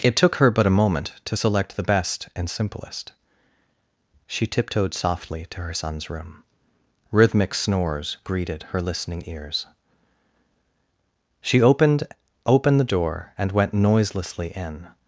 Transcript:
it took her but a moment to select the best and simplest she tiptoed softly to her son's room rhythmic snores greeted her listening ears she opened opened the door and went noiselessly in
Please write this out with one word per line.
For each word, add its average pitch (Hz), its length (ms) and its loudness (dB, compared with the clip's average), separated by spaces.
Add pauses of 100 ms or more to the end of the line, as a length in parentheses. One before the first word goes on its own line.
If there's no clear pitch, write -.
it 123 140 2
took - 200 4
her 135 140 6
but 113 160 2
a 95 100 4
moment 95 380 0 (120)
to 107 120 -4
select 104 400 -2
the 98 80 -4
best 95 520 -2
and 87 140 -6
simplest - 640 -8 (1160)
she - 200 -4
tiptoed 101 460 -2
softly 85 560 -4
to - 120 -12
her 85 120 -8
son's 78 360 -8
room 80 340 -12 (680)
rhythmic 107 420 6
snores 85 720 -2
greeted 90 460 -4
her 92 120 -2
listening 87 460 -6
ears 78 380 -8 (1800)
she 127 200 2
opened 143 420 4 (420)
opened 135 340 4
the 123 160 0
door 82 420 -2
and 98 140 -2
went 101 240 0
noiselessly 101 800 0
in 85 340 -10 (180)